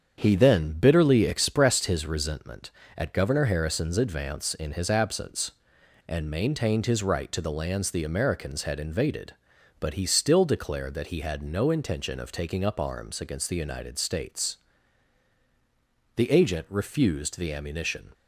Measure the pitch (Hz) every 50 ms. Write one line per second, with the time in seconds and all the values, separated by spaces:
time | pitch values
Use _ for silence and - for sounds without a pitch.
0 | _ _ _ - - 107 101 87 120 139 117 85 78 76 78 82 92 131 156 175
1 | 170 143 135 113 95 73 - - - - - - 139 123 - - - - 90 80
2 | 76 78 80 76 71 80 76 71 _ - - 50 - - _ - - - - -
3 | 92 - - - 95 104 135 147 147 113 95 82 80 80 - - 85 82 85 101
4 | 135 107 85 71 69 69 73 - - - - - 78 73 71 87 87 - 107 110
5 | 110 104 - - - - - - - - _ _ _ _ _ _ _ _ _ _
6 | _ - - 82 78 76 76 82 101 131 151 - 120 107 110 110 101 - 117 107
7 | 101 95 87 71 69 - - 92 80 80 73 78 78 85 92 101 95 - - 90
8 | 78 78 82 98 131 139 - - - 69 69 73 - - 71 71 76 80 80 101
9 | 135 151 - 57 50 - - _ _ _ _ _ _ _ _ _ - 80 - 95
10 | 92 - - - - - 160 190 190 147 110 - - - 76 69 67 67 71 73
11 | 73 - 90 78 73 78 76 71 71 71 78 92 123 156 165 160 135 - 90 71
12 | - - 67 65 62 - - - 87 82 - 92 95 104 - - 76 67 64 58
13 | 57 53 - - - - 71 69 - - 92 85 78 71 65 64 62 62 - -
14 | - - - 80 64 - _ - - - - _ _ _ _ _ _ _ _ _
15 | _ _ _ _ _ _ _ _ _ _ _ _ _ _ _ _ _ _ _ _
16 | _ _ _ - 120 - 139 147 - 107 95 80 80 _ 95 101 - - - 147
17 | 135 98 78 69 73 - - - 90 80 73 71 71 73 73 82 80 - - 52
18 | 50 - - _ _